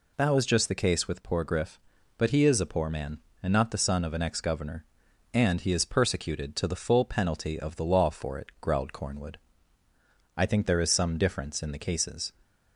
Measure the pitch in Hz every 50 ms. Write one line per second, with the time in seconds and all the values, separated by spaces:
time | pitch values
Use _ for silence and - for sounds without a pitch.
0 | _ _ _ - 135 151 143 139 127 - 120 110 - - 95 - - 92 85 82
1 | - - 87 - - - 90 85 80 - 87 80 76 - - _ _ _ _ _
2 | _ _ _ - 113 113 - 143 143 151 135 101 85 - - 85 80 80 80 76
3 | 73 73 76 - _ _ _ _ - 92 95 107 113 113 - - - - 92 90
4 | 85 80 76 80 82 80 - - - 82 82 78 78 73 78 78 - _ _ _
5 | _ _ _ _ _ _ - 117 123 98 87 85 - 92 90 82 - _ - 135
6 | 123 - - - - 82 76 71 71 71 - - - 85 90 - - - 120 123
7 | 123 _ - - 98 87 78 - - 85 78 - - 78 85 - 82 82 90 92
8 | 87 76 - - - 69 69 71 71 - _ _ - 82 76 67 67 67 - -
9 | - 69 71 73 71 78 78 - _ _ _ _ _ _ _ _ _ _ _ _
10 | _ _ _ _ _ _ _ - 95 - - 107 95 - 87 85 85 - - -
11 | 90 85 82 80 95 90 - - 69 73 - - - 76 73 73 - - 87 80
12 | - - - - - - _ _ _ _ _ _ _ _ _